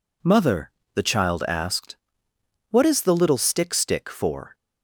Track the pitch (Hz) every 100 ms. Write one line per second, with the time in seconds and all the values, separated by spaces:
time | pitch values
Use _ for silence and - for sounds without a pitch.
0 | _ _ 165 220 160 90 76 _ _ -
1 | 95 110 90 87 - 82 87 - _ -
2 | _ _ _ _ _ _ _ 226 311 294
3 | - 175 170 131 - - 170 - - 82
4 | - - 90 69 - _ _ _